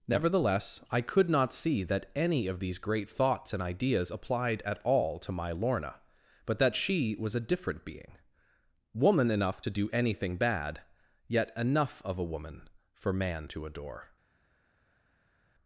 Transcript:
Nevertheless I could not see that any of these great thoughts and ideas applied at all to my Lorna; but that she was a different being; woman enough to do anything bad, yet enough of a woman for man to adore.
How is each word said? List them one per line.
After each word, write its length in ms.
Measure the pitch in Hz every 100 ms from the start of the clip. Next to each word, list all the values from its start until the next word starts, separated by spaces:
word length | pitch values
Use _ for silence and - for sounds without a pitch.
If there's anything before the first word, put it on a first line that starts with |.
| -
Nevertheless 760 | 98 165 185 120 98 - - -
I 100 | 120
could 280 | 120 196 175
not 240 | 151 127
see 300 | - 165 123
that 280 | 90 98 -
any 320 | 139 170 156 92
of 120 | 90
these 180 | 92 90
great 320 | 101 107 101
thoughts 440 | - 131 - -
and 80 | 95
ideas 500 | 90 90 131 107 90
applied 500 | - - 120 123 110
at 180 | 104 104
all 360 | 113 131 80 78
to 120 | -
my 200 | 92 85
Lorna; 500 | 85 117 113 71 - _ _ _ _
but 140 | - 110
that 160 | 127
she 400 | - - 185 113
was 200 | 107 107
a 40 | 117
different 460 | 113 175 - 78
being; 320 | - - - - _ _ _ _ _ _ _
woman 380 | 110 151 180 120
enough 320 | 104 95 -
to 100 | -
do 200 | 101 101
anything 460 | 117 120 101 95 90
bad, 460 | 120 95 76 78 - _ _ _ _
yet 260 | 117 - -
enough 440 | 120 147 147 -
of 140 | 98 90
a 60 |
woman 440 | 85 78 76 78 - - _
for 200 | _ 104
man 360 | 95 92 82 78
to 180 | 80 78
adore. 440 | 76 71 58 - _ _ _ _ _ _ _ _ _ _ _ _ _ _ _